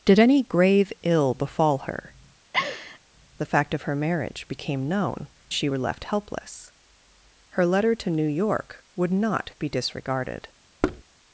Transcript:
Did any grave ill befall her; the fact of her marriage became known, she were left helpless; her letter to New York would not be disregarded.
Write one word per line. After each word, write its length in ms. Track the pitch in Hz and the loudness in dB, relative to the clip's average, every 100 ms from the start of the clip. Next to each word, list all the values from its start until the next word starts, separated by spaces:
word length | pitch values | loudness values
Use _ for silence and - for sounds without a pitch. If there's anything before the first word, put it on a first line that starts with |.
Did 140 | - 190 | 6 8
any 240 | 233 277 | 8 6
grave 480 | 240 175 185 196 190 - | 2 2 4 4 2 -2
ill 300 | 170 165 135 | 0 4 2
befall 460 | 123 143 - 156 135 | 0 -4 2 2 2
her; 360 | - - - - - _ _ 508 554 - - - _ _ _ - | -4 -10 -12 -20 -20 _ _ -6 -6 -10 -16 -20 _ _ _ -10
the 100 | 151 | -2
fact 280 | 151 143 | 0 0
of 80 | 151 | -4
her 120 | - 143 | -4 -2
marriage 520 | 151 170 120 - - | -2 -2 -4 -10 -12
became 400 | - - 135 135 | -10 -6 -4 -2
known, 400 | 196 151 - 143 _ _ | -2 -2 -6 -12 _ _
she 160 | - 147 | -4 -2
were 120 | 135 | -2
left 260 | 120 - | -4 -6
helpless; 680 | - 208 208 - - - - _ _ _ _ _ _ _ _ | -4 -6 -4 -12 -10 -20 -20 _ _ _ _ _ _ _ _
her 140 | - | 0
letter 300 | 175 190 220 | 2 2 2
to 160 | 233 190 | 0 -2
New 160 | 160 156 | -2 0
York 580 | 147 214 151 - - _ - | -2 -2 -2 -6 -20 _ -4
would 160 | 175 | 0
not 400 | 190 220 185 - - | 0 0 -2 -6 -8
be 100 | 151 | -4
disregarded. 800 | 127 - - - 131 127 58 - _ _ _ - - - _ _ | -4 -6 -8 -6 -4 -4 -10 -14 _ _ _ -6 -6 -20 _ _